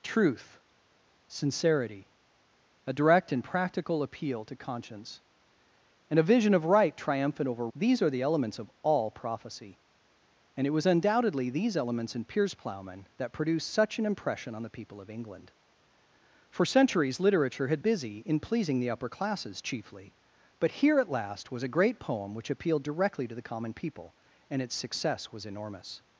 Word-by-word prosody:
Truth, - - +1 0.7
sincerity, 135 - 0 0.8
a 130 - -2
direct 165 +5 +6
and 125 -5 0
practical 180 -3 -1
appeal 135 -4 -5
to - - -12
conscience, 120 -4 -11 0.9
and 155 - +5
a - - +7
vision 215 +2 +6
of 180 -4 +4
right 190 -3 +6
triumphant 145 0 -1
over 120 -1 -3
these 240 +4 +3
are 160 - +5
the 130 -2 -2
elements 135 -7 0
of 110 - -11
all 145 -8 +3
prophecy; 115 -4 -10 0.8
and 135 +1 0
it 150 - 0
was 155 +3 +1
undoubtedly 185 - +3
these 195 - -1
elements 120 -4 -2
in 115 -2 -5
Piers 200 -3 0
Plowman 95 0 -11
that 120 - -6
produced 160 0 -1
such 215 0 +2
an 220 - +1
impression 180 - -4
on 110 - -8
the 115 - -10
people 105 -3 -15
of 100 - -16
England. 110 -4 -13 1.0
For 180 - +1
centuries 180 - +4
literature 150 -9 +3
had 155 0 0
busy 140 - -1
in 155 - +2
pleasing 190 - 0
the 125 0 -1
upper 120 +2 -4
classes 190 - -5
chiefly; 100 -5 -9 0.5
but 165 - 0
here 290 -1 +7
at 255 - 0
last 100 -1 -5
was 125 +1 -6
a 130 - -4
great 200 +10 +3
poem 100 -1 -5
which 115 +5 -10
appealed 150 0 -1
directly 150 -1 -1
to 115 - -12
the 120 - -10
common 115 -1 -7
people, - - -10 0.4
and 135 - -2
its 125 -2 -5
success - - -3
was 110 -1 -11
enormous. 105 -2 -11
140 Hz, 165 wpm, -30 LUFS, 115-175 Hz, 1.0 s, a